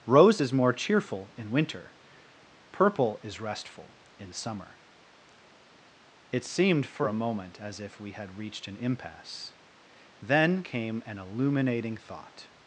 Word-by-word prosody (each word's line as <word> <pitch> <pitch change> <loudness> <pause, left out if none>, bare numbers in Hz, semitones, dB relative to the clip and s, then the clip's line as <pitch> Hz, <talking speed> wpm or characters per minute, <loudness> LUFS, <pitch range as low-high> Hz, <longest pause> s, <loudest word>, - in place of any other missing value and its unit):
"Rose 150 - +9
is 135 -2 0
more 125 -2 +5
cheerful 130 - -1
in 115 -2 -11
winter!" 155 +4 -1 0.8
"Purple 145 - +3
is 105 -3 -11
restful 105 -1 -9 0.2
in 100 -3 -16
summer!" 100 -3 -9 1.5
It 125 -1 -2
seemed 175 -7 +3
for - - -2
a 105 - -3
moment 110 -5 -4
as 105 0 -11
if 100 +1 -13
we 100 -1 -11
had 100 -1 -13
reached 105 -1 -9
an 100 - -11
impasse, 120 -9 -7 0.7
then 160 +6 +4
came 115 -9 -5
an 110 -3 -10
illuminating 115 +3 -1
thought. - - -16
115 Hz, 135 wpm, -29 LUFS, 105-135 Hz, 1.5 s, Rose